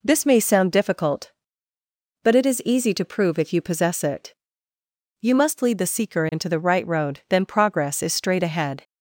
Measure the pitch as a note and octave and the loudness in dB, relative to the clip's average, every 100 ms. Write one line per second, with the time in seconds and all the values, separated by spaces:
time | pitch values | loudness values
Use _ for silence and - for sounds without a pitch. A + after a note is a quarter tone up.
0 | G#3+ D#4 C#4+ A#3+ - G3 F#3 F#3+ G3+ F3 | 2 0 4 2 4 2 4 2 0 -2
1 | D#3 C#3 - _ _ _ _ _ _ _ | -2 -4 -10 _ _ _ _ _ _ _
2 | _ _ A3+ A#3+ C4+ B3 - B3 A#3 F#3+ | _ _ 2 4 2 -2 0 0 0 -2
3 | F3 - F#3+ D#3+ D#3 E3+ - E3 E3+ - | -4 0 0 0 -2 -2 -2 -2 -2 0
4 | D3+ - - _ _ _ _ _ _ _ | -4 -6 -12 _ _ _ _ _ _ _
5 | _ _ A3+ B3+ D4+ - B3 G3+ F#3 - | _ _ 0 2 2 0 -2 0 -4 -4
6 | G#3+ E3+ D#3+ D#3 E3+ E3 F3 F3+ A2+ D#3+ | -4 -2 -2 -4 -4 -2 2 0 0 -4
7 | D3 C#3+ _ F#3 F#3+ G#3+ G#3 F3 C#3+ - | -4 -6 _ -2 0 0 0 0 -4 -4
8 | E3 - F#3+ F#3 E3+ E3 D3 C#3 _ _ | -4 -4 -2 -2 -2 -2 -4 -6 _ _